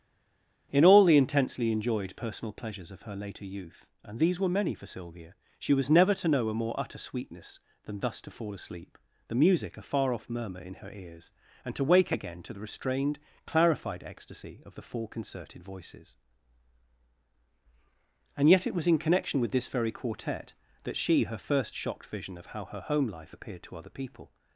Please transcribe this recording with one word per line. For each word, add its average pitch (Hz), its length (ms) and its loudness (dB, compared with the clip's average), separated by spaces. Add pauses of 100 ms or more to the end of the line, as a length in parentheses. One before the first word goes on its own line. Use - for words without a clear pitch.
(720)
In 143 120 6
all 196 200 12
the 160 140 8
intensely 127 540 2
enjoyed 107 420 -2
personal 113 380 -6
pleasures 98 400 -10
of 90 100 -14
her 101 140 -10
later 101 280 -10
youth, 95 440 -12 (160)
and 110 160 -12
these 170 180 4
were 185 100 0
many 175 280 0
for 101 100 -14
Sylvia, 85 480 -12 (240)
she - 160 2
was 135 160 2
never 180 240 8
to 180 140 -2
know 131 200 2
a 107 60 -2
more 113 240 -2
utter - 200 -8
sweetness - 600 -10 (280)
than 104 120 -8
thus 117 240 -4
to - 80 -14
fall 104 240 -8
asleep, 90 420 -12 (300)
the - 80 -6
music 143 420 2
a 104 60 -14
far 135 320 0
off - 160 -8
murmur 113 300 -6
in 92 160 -12
her 98 160 -14
ears, 85 400 -14 (320)
and 123 100 -8
to 139 100 -2
wake 175 280 4
again 90 320 -6
to 117 100 -12
the 98 60 -10
restrained, 135 580 -2 (280)
clarified 160 580 2
ecstasy - 600 -12
of - 120 -16
the 104 60 -10
four 113 260 -6
concerted 90 560 -10
voices. 92 520 -14 (2250)
And 147 120 4
yet 180 180 6
it 220 80 -4
was 160 120 -2
in 165 140 4
connection 160 400 0
with 120 100 0
this 127 160 0
very 117 240 -2
quartet 110 640 -8 (300)
that - 120 -6
she 151 280 2
her 104 140 -6
first 139 360 -2
shocked - 320 -8
vision 95 320 -8
of 85 80 -14
how 104 200 -8
her 95 160 -10
home 147 260 0
life 80 260 -10
appeared - 320 -12
to - 140 -12
other 80 140 -12
people. - 420 -12 (220)